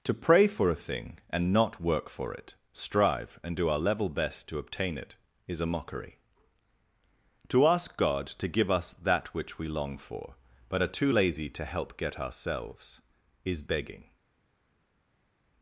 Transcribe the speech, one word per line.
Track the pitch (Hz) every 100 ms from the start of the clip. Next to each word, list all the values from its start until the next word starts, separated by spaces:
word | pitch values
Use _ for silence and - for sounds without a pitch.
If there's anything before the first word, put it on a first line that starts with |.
To | -
pray | 110 - 175 202
for | - 92
a |
thing | 80 - 64 55 - _
and | 87 87
not | 104 110 -
work | 85 76 -
for | - 62
it, | - - - _
strive | - - 104 98 64 55 -
and | 85
do | 85 82
our | 76
level | 90 107 98
best | 73 73 - -
to | 76
obtain | 69 - 95 71
it, | - - _ _ -
is | 82
a |
mockery. | 82 82 - 62 - - _ _ _ _ _ _ _ _ _ _ _ _ -
To | 127 147
ask | 175 - -
God | 87 69 71
to | - 92
give | 101 98
us | 92 -
that | - 90 87 -
which | 82 - -
we | 80
long | 76 71 67
for, | - 55 - - _ - -
but | 92
are | 87
too | - 139
lazy | 117 92 78 73
to | -
help | 71 87 69 -
get | 78 73
ourselves, | 64 - 87 69 57 - - - _ _ _ _
is | 95 85
begging. | 73 78 67 50 - _ _ _ _ _ _ _ _ _ _ _ _ _ _ _